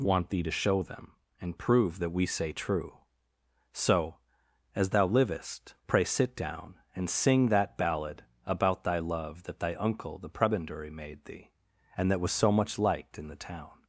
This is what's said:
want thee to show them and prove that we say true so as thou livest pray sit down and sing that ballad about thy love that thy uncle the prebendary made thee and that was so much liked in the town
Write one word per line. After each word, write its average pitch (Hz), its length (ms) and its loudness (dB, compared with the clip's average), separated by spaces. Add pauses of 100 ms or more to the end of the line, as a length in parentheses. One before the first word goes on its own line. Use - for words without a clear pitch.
want 92 280 2
thee 90 140 0
to 80 80 -2
show 98 320 2
them - 300 -12 (260)
and 87 180 -8
prove 104 420 2
that 85 120 -2
we 92 140 2
say 80 260 -4
true - 460 -4 (720)
so 82 460 0 (580)
as 95 140 2
thou 101 160 4
livest 101 720 0 (100)
pray 98 180 4
sit 127 320 0
down 80 380 -8 (220)
and 92 120 -2
sing 131 420 4
that 101 280 2
ballad 78 460 -2 (240)
about 92 360 0
thy 87 140 0
love 82 460 -4
that - 160 -10
thy 85 160 -2
uncle 104 420 -4
the 90 120 -12
prebendary 80 600 -2
made 76 360 -12
thee - 260 -16 (460)
and 95 120 2
that 92 120 2
was 87 100 0
so - 180 4
much 104 280 2
liked 95 400 -2
in 76 100 -10
the 78 80 -12
town 82 360 -12 (160)